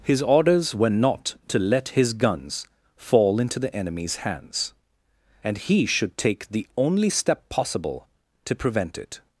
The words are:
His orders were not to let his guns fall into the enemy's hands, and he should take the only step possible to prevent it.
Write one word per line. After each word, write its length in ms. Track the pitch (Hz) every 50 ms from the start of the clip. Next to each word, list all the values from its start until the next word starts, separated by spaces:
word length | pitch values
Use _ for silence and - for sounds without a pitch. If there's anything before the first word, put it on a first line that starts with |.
| -
His 180 | - 143 131
orders 540 | 143 123 139 156 160 170 175 175 165 - -
were 140 | 101 113 113
not 460 | 104 107 120 135 - - _ - - _ _
to 120 | - - 113
let 300 | 92 98 120 131 131 -
his 240 | - 135 127 117 113
guns 540 | 110 123 113 90 73 67 73 - - - _ _ _ _ _ _
fall 440 | _ - - - 117 107 98 101 113
into 200 | 123 120 - 131
the 140 | 127 - -
enemy's 420 | 104 95 87 82 85 85 82 -
hands, 560 | - - 110 87 69 - - - - - - _ _ _ _ _ _ _ _ _ _ _ _ _ _ -
and 140 | 107 107
he 280 | - - - 196 208 170
should 320 | - - - 113 90 _
take 320 | - - 117 101 _ - _
the 180 | 101 110 - _ _
only 340 | - 131 151 180 202 214 208
step 380 | - - - - 156 - _ _
possible 580 | - - 123 - - 101 80 76 67 64 - _ _ _ _ _ _ _ _
to 100 | - 120
prevent 420 | - - 131 110 110 92 80 -
it. 240 | - - _ - - _ _ _ _